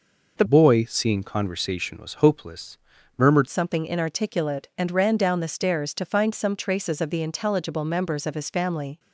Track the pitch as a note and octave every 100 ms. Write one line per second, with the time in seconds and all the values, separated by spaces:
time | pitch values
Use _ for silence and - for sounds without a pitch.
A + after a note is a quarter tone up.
0 | _ _ _ - G#2+ D3 D#3 A#2 A2+ -
1 | A2+ G2+ G2 G#2+ G2+ F2+ - F2+ - E2
2 | D#2 - D3+ D3 E2+ E2 - - _ _
3 | _ - C3 D3 C3+ - F3 E3+ D#3+ F3
4 | D#3+ - A3 F3+ D3+ C#3+ - - F3+ F3+
5 | G3+ A3 F#3 F3+ E3 - F#3 E3 D3 -
6 | F3 G3+ A3 - G3+ G3+ - F#3+ - D3+
7 | D3+ E3 D#3+ - G#3+ G3 D#3+ D#3 D3+ E3+
8 | F3+ D3 D#3 D3+ D3 F3 F3+ E3 C#3 E3
9 | _